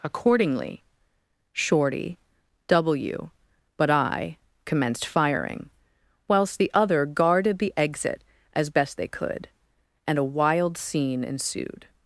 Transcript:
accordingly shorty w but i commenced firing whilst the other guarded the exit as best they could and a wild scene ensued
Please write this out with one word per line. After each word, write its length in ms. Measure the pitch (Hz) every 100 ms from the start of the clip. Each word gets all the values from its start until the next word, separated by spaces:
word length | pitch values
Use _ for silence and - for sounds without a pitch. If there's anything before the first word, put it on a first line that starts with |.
accordingly 800 | 151 - 240 240 180 127 65 - _ _ _ _ _ _ _
shorty 640 | - - 160 139 131 170 175 _ _ _ _ -
w 640 | 170 160 143 95 - - _ _ _ _ -
but 120 | 151
i 480 | 147 131 - 165 160 _ _
commenced 400 | - 156 123 117
firing 680 | - 170 147 123 65 - - _ _ _ _ _ -
whilst 340 | 196 196 -
the 120 | 196
other 300 | 196 214 156
guarded 540 | 143 147 165 180 202 185
the 140 | 202 -
exit 460 | 156 151 - - _ _ _
as 160 | - 147
best 280 | 147 143 -
they 100 | 87
could 420 | - - - - _ _ _ _ _ -
and 120 | 147
a 60 |
wild 520 | 135 143 151 165 175 170
scene 460 | - 156 135 127
ensued 640 | 123 135 - - - - - _